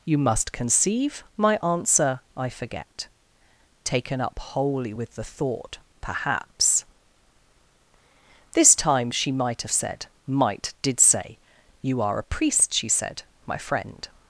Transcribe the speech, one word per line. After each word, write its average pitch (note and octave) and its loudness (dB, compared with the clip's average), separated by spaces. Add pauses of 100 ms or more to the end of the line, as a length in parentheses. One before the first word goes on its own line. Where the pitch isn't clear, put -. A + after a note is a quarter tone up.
You D#3 2
must B2+ 2
conceive G#3+ 0 (140)
my G#3+ 4
answer, E3 2 (160)
I B2+ -4
forget - -12 (760)
Taken B2+ -2
up - -4
wholly C3+ -2
with A2+ -8
the A2+ -8
thought, - -6 (240)
perhaps, - -2 (1700)
This D#4+ 8
time B2 2
she - -2
might B2 -2
have - -6
said, - -4 (200)
might, C3 0
did C3 -2
say - 2 (440)
"You C3 -2
are G#2 0
a A2 -6
priest." - 0
She - -2
said, - -2 (240)
"my - -4
friend." - -6 (220)